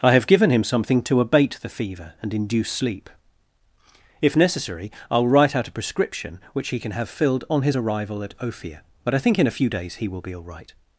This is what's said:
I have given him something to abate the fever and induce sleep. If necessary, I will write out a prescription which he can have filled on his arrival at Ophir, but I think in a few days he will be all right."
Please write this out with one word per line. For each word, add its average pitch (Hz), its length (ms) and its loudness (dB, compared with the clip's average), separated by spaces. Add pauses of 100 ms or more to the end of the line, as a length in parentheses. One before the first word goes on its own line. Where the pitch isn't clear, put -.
I 127 100 6
have 123 120 4
given 190 240 6
him 117 140 4
something 120 400 0
to 123 180 2
abate 139 400 2
the - 80 -10
fever 87 440 -8 (100)
and 110 100 -6
induce 107 380 -2
sleep. - 380 -6 (1080)
If 151 160 2
necessary, 107 560 0 (200)
I 120 80 2
will 120 80 2
write 143 280 4
out 123 120 -2
a - 40 -14
prescription - 680 -6 (140)
which 135 160 -6
he 123 100 -4
can 107 120 -8
have 117 180 -6
filled 131 420 0
on 147 100 2
his 135 160 0
arrival 107 480 -4
at 101 180 -12
Ophir, 90 400 -10 (220)
but 202 100 0
I 233 40 2
think 240 200 2
in 156 100 4
a 107 40 0
few 131 160 0
days 90 280 -6
he 110 120 -6
will 92 140 -6
be 92 120 -12
all 87 100 -12
right." 80 300 -18 (240)